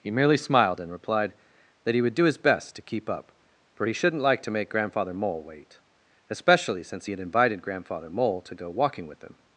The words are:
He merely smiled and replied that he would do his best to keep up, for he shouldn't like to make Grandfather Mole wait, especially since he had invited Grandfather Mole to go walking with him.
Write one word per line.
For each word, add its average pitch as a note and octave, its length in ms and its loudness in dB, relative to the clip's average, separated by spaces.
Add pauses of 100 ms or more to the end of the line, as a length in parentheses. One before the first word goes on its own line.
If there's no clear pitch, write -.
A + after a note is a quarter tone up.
He G#2 100 -8
merely C#3 260 4
smiled G#2+ 420 4
and E2+ 120 -10
replied G#2 420 -2 (500)
that A#2 120 0
he B2 60 4
would A#2+ 140 0
do E3 100 4
his D3+ 120 2
best - 380 2
to - 60 -14
keep - 280 -6
up, F2 220 -6 (420)
for G#2 120 -2
he A2 80 0
shouldn't D#3+ 280 0
like C3+ 220 2
to A2+ 80 -6
make G#2+ 180 -2
Grandfather G#2 440 -2
Mole F#2 300 -4
wait, D2+ 360 -20 (500)
especially A2 540 2
since F#2 220 -12
he - 80 -8
had F#2+ 100 -6
invited G2+ 420 2
Grandfather F2 480 -8
Mole G2 320 -2
to - 120 -14
go F2 160 -10
walking G#2+ 360 -2
with D2 160 -18
him. - 160 -20 (180)